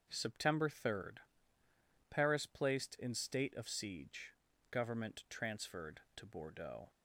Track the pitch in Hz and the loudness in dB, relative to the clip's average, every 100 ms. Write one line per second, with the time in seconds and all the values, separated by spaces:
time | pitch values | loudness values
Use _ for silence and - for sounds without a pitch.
0 | _ - 117 - 151 156 151 - 123 101 | _ -4 -4 2 4 6 2 2 0 2
1 | 85 110 - _ _ _ _ _ _ _ | -2 -12 -20 _ _ _ _ _ _ _
2 | _ - 147 147 - - 139 135 - - | _ 4 6 4 0 2 4 4 0 -4
3 | 123 113 - 131 139 - 110 - 107 87 | -2 -2 0 0 0 -2 -4 -4 -4 -6
4 | 67 - - _ _ _ _ 127 117 117 | -8 -10 -12 _ _ _ _ 0 0 0
5 | 110 - - - 113 107 - 92 80 69 | -2 -6 -12 -2 -2 -2 -6 -6 -8 -10
6 | - - 101 92 78 - 76 58 - _ | -16 -14 -10 -8 -6 -6 -6 -6 -10 _